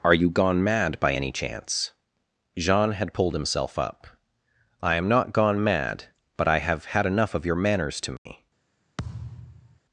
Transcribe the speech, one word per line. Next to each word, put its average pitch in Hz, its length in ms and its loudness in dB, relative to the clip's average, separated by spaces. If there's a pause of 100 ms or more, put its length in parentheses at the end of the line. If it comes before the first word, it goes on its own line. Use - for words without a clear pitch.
Are 87 120 6
you 85 160 2
gone 92 320 2
mad 101 360 0
by 71 140 2
any 67 220 -2
chance?" - 580 -6 (680)
Jean 98 360 2
had 95 200 -4
pulled 87 220 0
himself 71 420 -4
up. - 300 -4 (760)
"I 85 140 0
am 87 140 0
not 120 240 2
gone 104 280 2
mad, 71 440 -2 (320)
but 82 100 0
I 78 120 4
have 80 260 -2 (100)
had 104 100 2
enough 98 300 0
of 80 100 -4
your 85 120 0
manners 92 460 0
to 69 100 -8
me." - 320 -16 (1500)